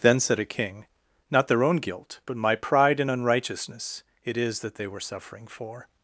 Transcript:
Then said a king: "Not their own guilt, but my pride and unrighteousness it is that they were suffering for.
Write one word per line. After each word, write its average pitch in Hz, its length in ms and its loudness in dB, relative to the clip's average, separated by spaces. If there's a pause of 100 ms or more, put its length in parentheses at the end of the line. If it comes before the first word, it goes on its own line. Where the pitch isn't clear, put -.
Then 123 180 6
said 117 200 0
a 104 60 -2
king: 101 400 -8 (440)
"Not 135 180 4
their 120 160 4
own 165 140 2
guilt, - 480 -8
but 127 100 -8
my 110 200 2
pride 139 440 4
and 139 120 0
unrighteousness 120 920 -2 (220)
it 117 140 -4
is 117 220 -2
that 107 160 -8
they 101 120 -6
were 98 120 -10
suffering 101 460 -12
for. 117 440 -14 (140)